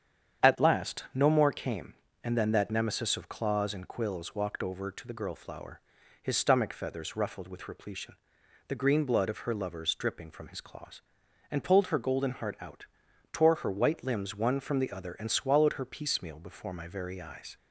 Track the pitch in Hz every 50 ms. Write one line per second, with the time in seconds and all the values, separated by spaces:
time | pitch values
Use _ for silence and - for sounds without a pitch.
0 | _ _ _ _ _ _ _ _ - 135 135 - 131 165 139 95 87 - - -
1 | - - - 127 139 151 156 156 151 143 - - - 131 113 90 76 - - _
2 | _ _ _ _ - 120 120 117 107 107 110 107 101 - 110 113 113 110 - -
3 | 120 - - 101 92 _ - - 113 107 104 104 104 104 104 92 90 - - -
4 | 117 107 95 87 82 - - 104 101 104 - - 110 92 92 90 98 98 95 -
5 | - 117 117 113 107 92 85 - - - 78 78 82 82 82 - _ _ _ _
6 | _ _ - _ _ - - - - - 131 127 113 - - - - 80 - 85
7 | 80 - - 113 107 98 - - 87 92 92 85 - - 90 - - 107 101 -
8 | - - - _ _ _ _ _ _ _ _ _ _ - 139 117 131 139 143 156
9 | 151 127 120 104 95 98 110 - - 120 113 104 98 90 82 82 80 - - _
10 | - 117 - - 85 80 - - 82 - - - - - - - - - - -
11 | _ _ _ _ _ _ _ _ _ _ - 143 - - 185 196 185 - - 131
12 | 117 135 131 135 135 135 127 - 117 107 - - 90 80 - _ - _ _ _
13 | _ _ _ _ _ _ - - 160 160 165 - - 107 95 98 113 143 160 -
14 | - 131 120 104 98 98 - 101 110 120 135 139 - - 143 135 131 - 98 95
15 | 87 90 - - 104 113 - - - 131 139 151 156 151 - - 131 - - -
16 | 151 - - - - - 78 78 87 98 - - - 101 90 87 85 85 90 98
17 | 92 90 92 92 82 76 73 - - - - _ _ _